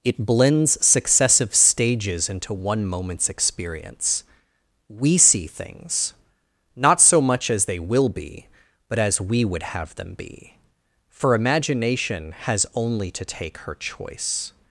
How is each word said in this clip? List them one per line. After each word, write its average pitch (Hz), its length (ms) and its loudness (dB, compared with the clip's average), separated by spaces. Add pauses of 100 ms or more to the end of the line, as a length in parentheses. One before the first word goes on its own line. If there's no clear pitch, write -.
It 117 220 -2
blends 135 600 4
successive - 680 2
stages 107 720 2
into 95 260 -8
one 101 320 -2
moment's 90 440 -4
experience; - 960 -4 (640)
we 135 280 2
see 113 280 6
things, - 680 -8 (640)
not 147 240 4
so 165 220 8
much 127 300 0
as 104 140 0
they 92 120 -6
will 113 320 2
be, 80 380 -10 (420)
but 113 80 -4
as 104 240 0
we 113 240 0
would 87 180 -4
have - 320 -8
them 90 200 -12
be, - 400 -16 (540)
for 127 260 2
imagination 117 960 -2
has 107 420 -2
only 113 380 -2
to - 120 -10
take - 360 -10
her - 160 -12
choice. - 760 -8 (160)